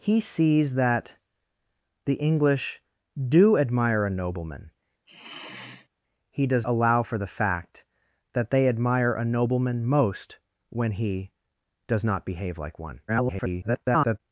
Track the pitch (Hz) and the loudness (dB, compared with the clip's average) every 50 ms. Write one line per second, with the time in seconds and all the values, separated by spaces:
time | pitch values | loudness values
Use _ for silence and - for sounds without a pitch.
0 | _ 202 214 226 214 - - - 165 156 151 151 151 139 127 131 127 123 120 117 | _ 2 2 2 0 -2 0 2 2 4 4 4 2 2 0 0 2 2 2 0
1 | - - - _ _ _ _ _ _ _ _ _ _ _ _ _ _ _ _ _ | -2 -8 -20 _ _ _ _ _ _ _ _ _ _ _ _ _ _ _ _ _
2 | _ 139 139 - 147 156 160 151 147 143 139 131 - - - - _ _ _ _ | _ -4 -2 0 0 0 2 4 4 2 2 2 -2 -8 -12 -14 _ _ _ _
3 | _ _ _ 143 131 123 139 165 196 220 214 147 143 120 120 123 120 117 113 107 | _ _ _ -6 -2 4 6 8 8 8 6 4 2 0 0 0 2 2 2 2
4 | 104 101 95 92 90 90 90 90 82 80 73 - - 80 _ _ _ _ _ _ | 0 0 -2 -2 -2 -2 -4 -4 -8 -8 -10 -12 -16 -20 _ _ _ _ _ _
5 | _ _ - - - - - - - - - - - - - - _ _ _ _ | _ _ -20 -20 -20 -20 -18 -16 -16 -16 -16 -16 -16 -18 -20 -20 _ _ _ _
6 | _ _ _ _ _ _ _ - 139 127 127 123 107 - 120 117 117 117 117 120 | _ _ _ _ _ _ _ -2 0 0 0 0 0 0 0 2 4 4 2 2
7 | 117 - 117 104 98 92 - - 110 98 90 87 82 _ _ - _ _ _ _ | 0 -2 -4 -6 -6 -6 -2 -2 -2 0 0 -4 -6 _ _ -20 _ _ _ _
8 | _ _ _ _ _ _ _ 127 117 - - 135 135 127 120 113 120 123 123 127 | _ _ _ _ _ _ _ -4 -2 0 2 2 2 2 2 0 0 0 2 2
9 | 120 120 117 - 117 117 120 120 123 120 127 127 127 123 123 120 113 120 143 147 | 2 0 0 0 -2 -2 0 0 0 0 0 0 0 -2 -2 -2 -2 0 2 2
10 | 127 101 95 - - _ - _ _ _ _ _ _ _ - 117 117 113 104 90 | 2 2 0 -6 -12 _ -18 _ _ _ _ _ _ _ -6 -4 -2 -2 -2 -2
11 | 113 104 95 95 95 - _ _ _ _ _ _ _ _ _ _ _ - 117 104 | -2 -2 -2 -4 -6 -10 _ _ _ _ _ _ _ _ _ _ _ -2 -2 0
12 | 104 113 101 87 - 98 90 82 98 90 85 80 76 80 - - 82 78 67 69 | 0 0 -2 -2 -4 -8 -8 -6 -6 -8 -6 -6 -10 -10 -10 -12 -12 -12 -12 -14
13 | _ - 110 117 123 120 - 95 - 92 90 90 - 107 123 - _ 127 123 156 | _ -4 -2 -2 -2 -2 -4 -4 -4 -4 -6 -6 -4 -4 -6 -4 _ -2 0 0
14 | 143 120 110 - _ _ | 0 0 -4 -6 _ _